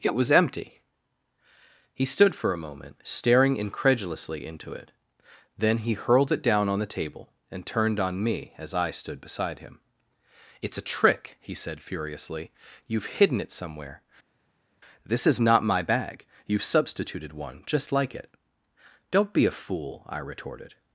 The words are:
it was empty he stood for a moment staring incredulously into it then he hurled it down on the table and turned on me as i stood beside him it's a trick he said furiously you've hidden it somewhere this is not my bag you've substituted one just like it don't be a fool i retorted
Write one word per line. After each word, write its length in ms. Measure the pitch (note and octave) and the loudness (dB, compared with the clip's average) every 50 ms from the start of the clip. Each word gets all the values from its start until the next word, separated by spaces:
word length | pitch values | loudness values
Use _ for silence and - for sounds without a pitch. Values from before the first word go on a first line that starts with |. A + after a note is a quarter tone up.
it 140 | - F3+ - | -2 0 0
was 160 | A#2+ B2+ B2 | 0 2 6
empty 480 | C#3+ E3+ F3+ C3+ - - - - _ _ _ _ _ _ _ _ _ _ _ _ _ _ _ _ _ _ - _ _ _ _ _ _ | 6 4 4 4 -2 -8 -10 -10 _ _ _ _ _ _ _ _ _ _ _ _ _ _ _ _ _ _ -20 _ _ _ _ _ _
he 120 | - C3 | -2 0
stood 280 | C3 - - G3+ G3 - | 0 6 6 6 6 6
for 200 | - - G2+ F2+ | 0 0 0 0
a 100 | E2 E2 | 0 -6
moment 340 | D2+ C#2+ C#2 C2+ C#2+ - _ - | -8 -10 -12 -14 -16 -18 _ -6
staring 540 | - - - - A#2+ A#2+ B2+ C3+ C3+ C3+ | -4 -4 0 4 6 6 6 6 4 2
incredulously 880 | - G#2+ G#2 - - - C3+ C3 A2+ G2+ F2+ D#2+ D2+ - - D#2+ D2+ - | 0 -2 -4 -6 2 2 2 2 2 -2 -6 -6 -6 -6 -6 -6 -6 -6
into 280 | D#2 E2 D2+ - C#2+ C#2+ | -10 -10 -10 -10 -10 -10
it 180 | C2+ - - _ _ _ _ _ _ _ - - - _ _ _ | -12 -12 -16 _ _ _ _ _ _ _ -20 -20 -20 _ _ _
then 220 | - G#2+ G#2+ A2+ A#2 | 0 2 2 2 2
he 140 | G#2+ A#2 A2 | 0 -2 -2
hurled 380 | - - - A#2+ C3 C#3 C#3 | -2 2 4 6 6 6 4
it 100 | D#3+ G2+ | 0 0
down 280 | - B2 G#2+ G#2 G#2 G2 | 2 2 2 4 2 2
on 100 | G2 G2+ | 0 0
the 80 | G#2 | -2
table 420 | G2+ - F#2 D#2+ D2+ C#2+ - - _ _ _ _ _ | -4 -4 -4 -4 -4 -6 -12 -18 _ _ _ _ _
and 140 | F2+ F#2 - | -12 -10 -10
turned 340 | - - A2+ A2 A2 A2 G2+ | -4 0 0 0 2 2 0
on 240 | F#2+ F#2 F2+ F#2+ G#2 | 0 -2 -2 -2 -2
me 300 | A#2 G#2 D2+ C2+ - _ | -2 -2 -2 -6 -12 _
as 160 | - D#2+ D2+ - | -14 -10 -4 -2
i 160 | F2+ F2 E2 | -2 -2 0
stood 320 | D2+ - - - D2 C#2 | -2 -6 -6 -6 -10 -10
beside 380 | - - - - F#2+ F2 D#2+ - | -8 -8 -4 -4 -4 -4 -4 -10
him 200 | D#2 A1+ - - _ _ _ _ _ _ _ _ _ _ _ - - - - _ | -14 -18 -18 -20 _ _ _ _ _ _ _ _ _ _ _ -20 -20 -20 -14 _
it's 160 | - - - | -8 -6 -6
a 140 | - - - | -6 -4 -4
trick 460 | - - - G3 - - - - - _ | 0 4 4 4 4 2 -6 -20 -20 _
he 120 | _ - F#2 | _ -8 -6
said 280 | - - E2+ D#2+ D2 | -6 -4 -6 -8 -10
furiously 720 | - - F#2+ E2 D#2 D2+ D2+ C#2+ - - D#2+ D#2+ D#2+ - _ _ - - - - _ | -8 -8 -6 -6 -6 -6 -6 -8 -8 -6 -6 -8 -8 -10 _ _ -20 -20 -20 -20 _
you've 320 | - A2 A2 - - - - | -4 -4 -4 -4 -4 4 4
hidden 220 | G3+ F3 C#3 G2+ | 4 4 4 -2
it 100 | E2+ - | -2 -4
somewhere 500 | - - F#2 D#2+ D#2 D2+ D2 C#2 D2 - _ _ _ - _ _ _ _ _ _ _ _ _ _ _ _ - - - _ | -6 -8 -6 -8 -8 -10 -12 -12 -14 -16 _ _ _ -20 _ _ _ _ _ _ _ _ _ _ _ _ -20 -20 -20 _
this 240 | _ - A2+ B2 - | _ -2 0 4 4
is 140 | E3+ C3 A#2+ | 4 4 6
not 320 | A#2 A2+ A#2 G#2 - G#2+ | 6 6 6 6 4 2
my 80 | F#2+ F2+ | 0 0
bag 460 | F2 - A2+ B2+ G#2+ - - - - _ _ - _ | 2 0 0 -2 -2 -6 -12 -14 -20 _ _ -20 _
you've 300 | - G#2 G2+ - - - | -2 0 2 2 4 4
substituted 580 | D#3 D#3 - - - F#2 - - - D#2 D2+ | 4 2 2 -6 -6 -8 -6 -6 -8 -10 -10
one 300 | D2 D2+ D2 C2 B1 E2 - | -10 -10 -10 -10 -12 -14 -6
just 260 | - - - - - | -2 -2 -2 0 0
like 240 | C#3 C#3 C#3 C3+ - | 0 0 0 -2 -6
it 160 | - - _ _ _ _ _ _ _ _ _ _ _ _ - _ _ _ _ | -12 -14 _ _ _ _ _ _ _ _ _ _ _ _ -20 _ _ _ _
don't 220 | - F#3+ G#3 G3+ | 2 2 2 4
be 140 | _ D#3+ A#2+ | _ 4 4
a 140 | F2+ - - | 4 2 -2
fool 440 | - - G2 E2 D2 C2+ - - - - | -6 -6 -6 -4 -4 -8 -10 -12 -12 -10
i 80 | - D2+ | -8 -8
retorted 560 | C#2+ C#2 C#2+ - - - B1 - - - - _ _ _ | -8 -8 -12 -10 -12 -12 -12 -12 -16 -18 -20 _ _ _